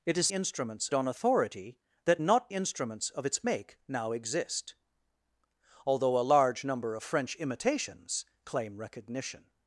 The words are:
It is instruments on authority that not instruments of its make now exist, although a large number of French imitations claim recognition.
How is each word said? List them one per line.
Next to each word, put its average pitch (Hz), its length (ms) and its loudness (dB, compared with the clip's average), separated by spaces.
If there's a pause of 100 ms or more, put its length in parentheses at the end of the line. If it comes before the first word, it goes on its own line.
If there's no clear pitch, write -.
It 165 120 2
is 175 100 2
instruments 139 680 -4
on 131 140 2
authority 127 680 0 (260)
that 170 180 4
not 196 340 4
instruments 143 640 -4
of 135 160 -6
its - 180 -2
make 175 340 -4 (100)
now 117 240 -4
exist, 117 640 -6 (1080)
although 131 320 4
a 123 40 4
large 131 420 6
number 120 300 -4
of 110 80 -8
French 139 340 -2
imitations - 880 -4 (200)
claim 107 340 -4
recognition. 110 680 -10 (200)